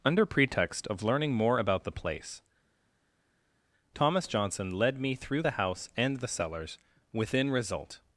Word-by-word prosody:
Under 170 +12 +5
pretext 140 -8 +2
of - - -5
learning 135 +6 +2
more 115 +2 +3
about 100 -4 +1
the - - -6
place, - - -7 1.5
Thomas 155 +5 +2
Johnson 100 -3 -1
led 130 +9 +1
me 135 -1 -1
through 140 +3 -3
the 160 -3 +2
house 95 -5 -2
and 130 +4 +1
the 125 0 -5
cellars, 80 -6 -5 0.4
within 130 +5 +1
result. 120 -7 -3
125 Hz, 145 wpm, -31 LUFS, 100-135 Hz, 1.5 s, Under